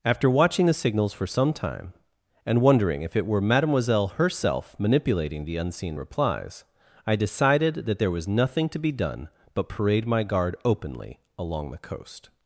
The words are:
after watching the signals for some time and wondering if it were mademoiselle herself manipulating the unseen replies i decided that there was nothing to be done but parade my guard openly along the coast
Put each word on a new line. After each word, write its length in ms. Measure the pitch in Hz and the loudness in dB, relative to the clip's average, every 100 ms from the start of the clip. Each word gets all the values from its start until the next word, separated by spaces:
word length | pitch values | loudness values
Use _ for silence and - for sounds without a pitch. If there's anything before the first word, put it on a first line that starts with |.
after 280 | 117 120 135 | 0 2 4
watching 340 | 131 175 - | 4 4 4
the 80 | 175 | 2
signals 400 | 160 127 107 104 | 2 2 4 2
for 140 | - 95 | 0 -2
some 260 | - 139 | 2 2
time 400 | 151 85 50 90 - _ _ _ _ | 0 -6 -6 -12 -18 _ _ _ _
and 160 | - 117 | 0 4
wondering 440 | 131 135 95 71 | 6 6 4 0
if 120 | 82 | -2
it 120 | 113 95 | -2 0
were 140 | 104 | 0
mademoiselle 680 | 101 127 151 139 117 110 | 2 2 2 0 2 0
herself 720 | 98 - 180 - 101 64 - - | 0 0 -2 0 -2 -2 -6 -4
manipulating 640 | 101 139 139 92 76 76 | 0 2 2 -2 -2 -6
the 140 | 76 82 | -6 -4
unseen 400 | 87 - 90 | -6 -6 -8
replies 720 | 76 67 - 135 60 50 - _ _ _ _ - | -8 -8 -2 -2 -2 -8 -16 _ _ _ _ -4
i 80 | |
decided 720 | 107 104 - 135 147 160 156 110 | 0 -2 2 2 4 0 -2 -6
that 100 | 101 | 0
there 140 | 101 | 0
was 160 | 85 82 | 0 -2
nothing 420 | 107 127 - 160 | 0 0 0 -4
to 100 | 156 | -2
be 120 | 156 | -4
done 380 | 131 82 58 - _ _ | -2 -6 -6 -14 _ _
but 140 | - - | -6 -6
parade 360 | - 104 107 | -2 0 2
my 180 | 113 113 | 0 -2
guard 320 | 104 98 90 - | 0 0 -2 -2
openly 560 | 123 101 76 62 53 - _ - | -2 -2 -4 -10 -14 -18 _ -10
along 320 | 87 78 73 | -6 -6 -6
the 80 | 65 | -10
coast 500 | - - - - - _ | -12 -12 -12 -20 -20 _